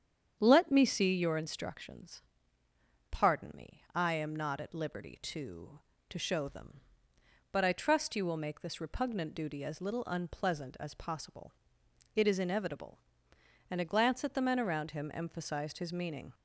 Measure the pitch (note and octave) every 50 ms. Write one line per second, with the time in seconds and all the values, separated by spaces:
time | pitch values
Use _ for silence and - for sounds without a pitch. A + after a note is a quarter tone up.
0 | _ _ _ _ _ _ _ _ G#3 A3+ C4 E4 - - C#4 C#4 C4 - - -
1 | G3+ F#3 F#3 F3+ F3 E3 D#3+ D#3 D#3+ - - - - - - - - - C2 A#1+
2 | - E3 - - _ _ _ _ _ _ _ _ _ _ _ _ _ _ _ _
3 | _ _ - - G#3+ F#3 D#3 - - - - - - - - - - _ - F3
4 | F3 E3+ E3 D#3 D3+ D3+ D3+ D#3 D#3 D3 C#3 C#3 D3 - - E3 D#3 D3 - G2+
5 | - C#2 A#1+ - - - - D#3+ C#3+ G#2+ F2 E2 F2 - C#3+ D3 _ _ _ _
6 | _ _ - F3+ - - F#3 D#3+ C#3+ C#3 - - A#1 - - C#3 - - - _
7 | _ _ _ _ _ _ _ _ _ _ - G3 F#3+ F#3 F3+ - - - D#4 D4+
8 | - - - G#3+ F#3+ F3 E3 D#3 D3+ D3+ D3+ - - E3+ - - E3 D3 - -
9 | B3+ B3+ A3+ G3 D#3+ D#3 - D#3+ D#3 C#3+ D3 C#3+ C#3 C#3 D#3 - F3+ G3 A3 B3
10 | - - F3+ F3 F3 D#3+ - - - F#3 E3+ D3 C#3 B2+ - - - D3 - -
11 | - - D#3+ C#3+ - - _ - - - _ _ _ _ _ _ _ _ _ _
12 | - _ _ G#3+ G#3+ G#3 G3 F#3 F#3 F3 F3+ G#3+ G3 F3 C#3+ - - - - -
13 | _ _ _ _ _ _ - _ _ _ _ _ _ _ F3+ F3 F3 D#3+ - G#3+
14 | A3+ B3+ B3 - - C4+ - C4+ C4 B3+ B3+ B3+ A#3+ G3 D#3+ D#3 D3+ D#3+ - D3+
15 | D3 D3+ - C#3+ E3+ E3 - E3+ - - D3+ D3 D3 D#3 - - F3+ E3 F3 F3
16 | F3 E3+ D#3 C3+ - - - _